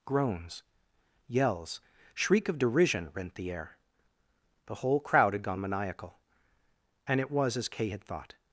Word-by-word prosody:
Groans, 115 -12 -2 0.6
yells, 120 -11 0 0.3
shriek 200 +2 +3
of 170 -7 -2
derision 125 - +3
rent 90 -2 -9
the 90 -2 -7
air. 80 -3 -10 0.9
The - - -8
whole 135 +3 +1
crowd 100 -7 +5
had 100 0 -4
gone 95 -1 -4
maniacal. 95 -2 -5 0.9
And 130 -1 +2
it 135 +1 -2
was 135 -4 +1
as 120 - -2
Kay 110 -1 -3
had - - -9
thought. - - -11
115 Hz, 150 wpm, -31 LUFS, 95-135 Hz, 0.9 s, crowd